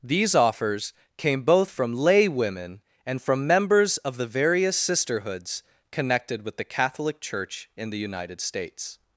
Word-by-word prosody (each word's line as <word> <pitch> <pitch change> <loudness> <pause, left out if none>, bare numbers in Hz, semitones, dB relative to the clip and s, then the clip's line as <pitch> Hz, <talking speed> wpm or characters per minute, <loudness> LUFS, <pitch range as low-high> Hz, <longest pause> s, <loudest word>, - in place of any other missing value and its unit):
These 185 - +2
offers 110 -4 +2 0.2
came 135 -4 0
both 185 +6 +5
from 125 -9 -3
lay 185 +10 +5
women 95 - -5 0.2
and 130 0 -5
from 135 +1 -1
members 200 +3 +5
of 135 -3 -7
the 125 -1 -4
various 175 - +2
Sisterhoods 110 - -1 0.3
connected 125 -6 -2
with 110 - -10
the - - -4
Catholic 150 +4 -2
Church - - -8
in 110 0 -8
the 105 - -7
United 90 -4 -8
States. - - -6
130 Hz, 150 wpm, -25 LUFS, 110-170 Hz, 0.3 s, both